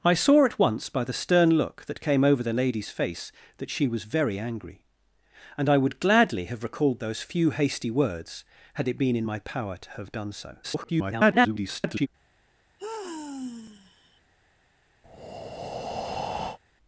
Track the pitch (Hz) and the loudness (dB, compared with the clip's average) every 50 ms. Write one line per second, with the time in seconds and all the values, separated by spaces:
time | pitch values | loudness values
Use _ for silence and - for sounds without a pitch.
0 | - 175 175 - - - 285 302 277 233 - - 190 123 107 117 - - - 131 | 4 4 2 4 6 8 8 8 8 6 4 2 2 2 2 0 -6 -4 -4 -4
1 | 123 135 120 - - - 180 180 170 165 165 156 120 82 - - - - - - | -2 -2 -4 -6 0 4 6 6 8 8 6 4 2 0 -4 -12 -10 -10 -10 -4
2 | - 156 143 135 135 143 143 120 113 117 113 123 131 131 117 110 104 - - - | 0 2 4 4 6 6 4 4 2 -2 0 0 0 0 -2 -2 -6 -8 -6 -4
3 | 151 95 87 - - - _ - - - _ _ 131 - - - 151 123 117 110 | -4 -4 -4 -8 -14 -16 _ -20 -20 -20 _ _ -10 -8 -2 0 0 0 0 -4
4 | 101 107 147 160 151 117 98 98 110 120 117 107 95 82 - _ _ _ _ _ | -4 -2 0 0 0 0 0 -2 -4 -4 -6 -8 -8 -12 -16 _ _ _ _ _
5 | _ _ _ _ _ _ _ - - - - - 143 139 143 139 131 135 - _ | _ _ _ _ _ _ _ -20 -20 -14 -4 -2 2 4 4 4 4 2 0 _
6 | - 185 214 233 233 - - 95 87 - 120 110 117 113 - - 151 139 123 110 | 2 4 6 6 6 4 2 -4 -4 -6 -6 -8 -8 -10 -2 2 2 2 2 0
7 | 117 110 110 - - - - 175 165 156 - - 143 139 - - - 117 113 139 | -4 -6 -6 -6 -8 -4 0 2 2 2 2 2 0 -2 -2 -4 -6 -2 0 0
8 | 143 107 87 85 82 - - - - _ _ - - _ _ - 131 127 120 - | 0 0 -2 -6 -10 -12 -16 -18 -18 _ _ -20 -20 _ _ -4 -4 -4 0 0
9 | 139 127 120 117 110 107 107 104 _ - - 143 113 101 92 - - - - - | 0 2 2 0 0 -2 -4 -6 _ -8 -6 -6 -6 -6 -8 -10 -12 -14 -12 -12
10 | 101 - - 110 104 104 101 - - - - - - - - - - - 165 160 | -12 -10 -8 -8 -8 -8 -10 -12 -14 -16 -16 -14 -12 -8 -8 -8 -4 -2 -2 -2
11 | - 98 110 117 214 214 190 247 247 220 107 104 - - - - - 160 - - | -2 -2 0 2 2 4 6 4 2 2 2 -4 -6 -6 -6 -8 -8 -4 -2 -2
12 | 143 - _ _ _ _ _ _ _ _ _ _ _ _ _ _ 392 427 453 440 | -4 -4 _ _ _ _ _ _ _ _ _ _ _ _ _ _ -12 -10 -10 -8
13 | 392 359 330 311 302 285 277 269 262 247 233 233 220 214 208 202 196 190 _ _ | -10 -10 -10 -10 -10 -10 -10 -8 -10 -10 -10 -12 -16 -18 -20 -20 -20 _ _ _
14 | _ _ _ _ _ _ _ _ _ _ _ _ _ _ _ _ _ _ _ _ | _ _ _ _ _ _ _ _ _ _ _ _ _ _ _ _ _ _ _ _
15 | _ - - - - - - - - - - - - - - - - - - - | _ -20 -20 -18 -18 -16 -14 -14 -14 -14 -12 -12 -12 -10 -10 -8 -8 -8 -8 -6
16 | - - - - - 50 50 - 50 - - - _ _ _ _ _ | -6 -6 -6 -6 -4 -4 -4 -6 -6 -8 -10 -12 _ _ _ _ _